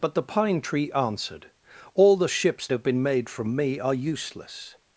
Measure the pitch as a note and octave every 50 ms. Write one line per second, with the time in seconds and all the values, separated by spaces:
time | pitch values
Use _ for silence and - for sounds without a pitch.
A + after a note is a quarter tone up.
0 | - D#3 - E3+ C3 - - G#3+ G#3+ G#3+ F#3 D#3 - - - C#3+ D3 - - C#3
1 | C3 A2+ G#2+ G2 - - - D2+ - - _ _ _ _ - - - - _ -
2 | G3 G3+ G3 F#3 F3+ - - - - F3 - - - - C3+ A#2 - C3 B2 B2+
3 | C3 C#3+ C#3 B2+ A#2 - - - A2+ G#2+ B2 C#3 D3 C3+ C3 C3 G#2+ C3 C#3 B2+
4 | C3 D#3+ D3+ - - - - - D2+ - - - - - - _ _ _ _